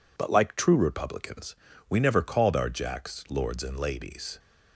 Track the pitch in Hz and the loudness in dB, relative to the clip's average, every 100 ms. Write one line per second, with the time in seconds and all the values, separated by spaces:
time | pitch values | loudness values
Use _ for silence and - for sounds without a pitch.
0 | _ - - 107 104 - - 165 80 - | _ -8 4 4 4 2 4 6 4 0
1 | - - - - - - - - _ - | -6 -8 -10 -14 -16 -18 -20 -20 _ 2
2 | 135 110 - - 110 76 62 62 62 64 | 4 2 2 2 4 2 -2 -4 -6 -6
3 | - - - 69 58 60 65 67 73 69 | -10 -14 -6 -4 -2 -4 -8 -4 -4 -4
4 | 50 50 - - _ _ _ | -10 -14 -14 -16 _ _ _